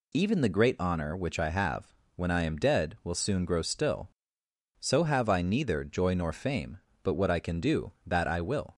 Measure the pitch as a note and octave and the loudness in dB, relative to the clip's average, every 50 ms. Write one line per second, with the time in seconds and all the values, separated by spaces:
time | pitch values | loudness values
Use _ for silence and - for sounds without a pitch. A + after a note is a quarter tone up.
0 | _ _ - C3+ F#3+ G3+ A3+ F3+ C3+ G#2 D#2+ G2 A2+ C3 - - F#2 F2+ F2 D#2+ | _ _ 0 0 2 2 2 2 2 2 4 4 4 4 4 0 0 0 0 0
1 | D2+ D2+ E2 F#2+ F2+ E2 - - E2 D#2 D#2+ G2 G2 E2 A#1 G1+ - _ _ _ | -2 -4 -4 -2 -4 -4 -2 -2 -2 0 0 0 0 0 -2 -4 -8 _ _ _
2 | _ _ _ - F2+ F2 F2 F2 E2+ D#2+ D#2+ D2 - C3+ D3+ G#2+ D#2+ D#2 - - | _ _ _ -4 -2 0 2 2 0 0 0 0 2 2 2 2 0 -2 -6 -10
3 | _ E2+ E2+ - - - G2 F#2 F2+ E2 F2 E2 D#2+ - - - D3+ C#3+ D2+ G1+ | _ -6 -4 -2 0 0 0 0 2 2 0 0 0 -2 -4 -2 -2 -2 -2 -2
4 | F#2 - _ _ _ _ _ _ _ _ _ _ _ _ _ _ - - - C#3+ | -6 -14 _ _ _ _ _ _ _ _ _ _ _ _ _ _ -2 0 2 2
5 | E3+ D3+ D3 C3 A#2+ G#2+ G2 F2+ F2 F2+ G#2 C3 D#3 A#2 D#2+ C#2+ C#2 C#2+ - G2 | 2 2 2 2 2 2 2 2 2 2 0 0 0 0 -2 -2 -2 -4 -2 0
6 | F2+ F#2 F#2 F2+ F2 E2 D#2 - - C3 C#3+ G#2 C2+ C#2+ F#2 F#2 _ _ _ _ | 2 2 2 2 0 -2 -4 -4 -4 -2 -2 -2 -4 -8 -12 -16 _ _ _ _
7 | _ G2 D#2+ D#2 G2 F2 F2 E2 - - E2+ E2+ E2 C#3+ D#3 G#2 A#1+ - - _ | _ -2 0 0 2 2 0 0 0 -4 -4 -2 0 0 0 0 -2 -6 -14 _
8 | _ E2+ F2 F2 E2+ - E2+ F2 E2+ F#2 C#3+ C#3 - - - | _ -2 0 0 2 0 -2 -2 -2 -2 -4 -4 -6 -8 -14